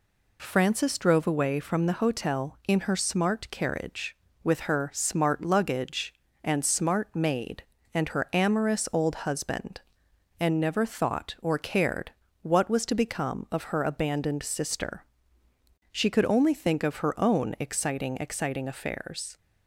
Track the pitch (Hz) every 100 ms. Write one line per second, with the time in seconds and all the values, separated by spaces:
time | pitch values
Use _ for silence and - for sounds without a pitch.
0 | _ _ _ _ - 190 190 220 285 -
1 | 180 160 165 151 139 143 - 165 170 180
2 | 226 233 160 135 139 - - 196 - 190
3 | - 180 170 220 - - 147 - - -
4 | - - _ _ 160 160 - 147 143 -
5 | - 165 151 147 170 190 185 170 131 -
6 | - _ _ _ - 147 143 - 165 196
7 | 208 165 160 131 - - - _ _ 165
8 | 156 143 - 180 196 214 220 214 - 165
9 | 160 156 - 143 - - - - _ _
10 | _ _ _ _ 170 160 156 185 220 -
11 | 131 - - - 165 151 - 202 160 -
12 | - _ _ _ 156 175 196 226 - 233
13 | 226 - 135 - - 165 - 160 143 147
14 | 151 147 151 147 - - 151 - - -
15 | _ _ _ _ _ _ _ _ _ -
16 | 214 214 - 220 302 294 175 156 151 -
17 | 151 - 220 185 117 - 143 - 151 135
18 | 135 131 151 - 147 135 131 - - -
19 | - 160 - - _ _